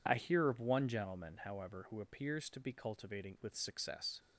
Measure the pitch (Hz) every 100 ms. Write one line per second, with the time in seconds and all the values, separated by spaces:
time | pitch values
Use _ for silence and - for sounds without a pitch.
0 | - 120 - 175 147 117 117 131 135 117
1 | 95 92 82 87 101 101 92 92 92 110
2 | 101 - 139 151 - 135 131 123 113 107
3 | 95 101 95 95 110 - - - - -
4 | - - _